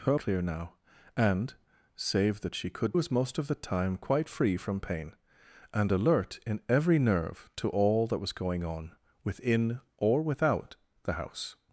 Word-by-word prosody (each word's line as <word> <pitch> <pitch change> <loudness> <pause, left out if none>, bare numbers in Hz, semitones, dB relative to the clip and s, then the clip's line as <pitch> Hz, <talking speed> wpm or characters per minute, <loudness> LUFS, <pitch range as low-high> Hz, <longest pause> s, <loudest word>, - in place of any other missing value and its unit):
Her 135 +2 +5
clear 100 -10 0
now, 85 -1 -5 0.4
and, 105 +1 +2 0.4
save 105 +1 +1
that 90 - -5
she 90 - -3
could 115 - -1
was 175 -2 +1
most 125 +1 +1
of 150 -2 -1
the 150 - 0
time 95 0 -1
quite 140 +10 0
free 90 -2 +1
from 100 0 -4
pain, 80 -4 -6 0.6
and 105 -1 +1
alert 105 - +3
in 105 -2 -3
every 150 +6 +5
nerve 95 -10 +1
to - - -1
all 105 +3 +4
that - - 0
was 95 -2 -4
going 90 -1 -2
on 80 -1 -7 0.3
within 115 0 +1 0.2
or 115 +8 +4
without 155 0 +1 0.3
the - - -1
house. - - -6
105 Hz, 170 wpm, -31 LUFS, 90-130 Hz, 0.6 s, Her